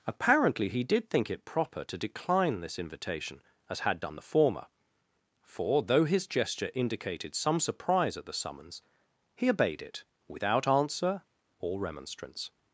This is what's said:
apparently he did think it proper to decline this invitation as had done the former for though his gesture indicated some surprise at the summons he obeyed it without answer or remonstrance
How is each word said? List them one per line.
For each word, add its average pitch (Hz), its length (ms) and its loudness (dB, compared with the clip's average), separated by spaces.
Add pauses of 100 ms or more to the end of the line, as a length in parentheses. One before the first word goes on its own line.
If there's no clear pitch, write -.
apparently 175 600 4
he 123 160 0
did 214 260 2
think 117 200 2
it - 160 -6
proper - 380 -4
to - 140 -8
decline 156 640 0
this 85 180 -6
invitation 80 640 -6 (280)
as - 120 -6
had 92 200 0
done 78 180 -8
the - 60 -12
former 135 460 2 (760)
for 117 380 0
though 127 240 4
his 180 220 0
gesture - 480 -2
indicated 104 600 -2
some 160 240 2
surprise 165 580 0
at 78 80 -10
the 80 80 -10
summons 73 480 -10 (540)
he 254 140 2
obeyed 104 320 2
it - 220 -12 (240)
without 110 400 0
answer 147 560 2 (360)
or 90 200 -2
remonstrance 71 720 -8 (240)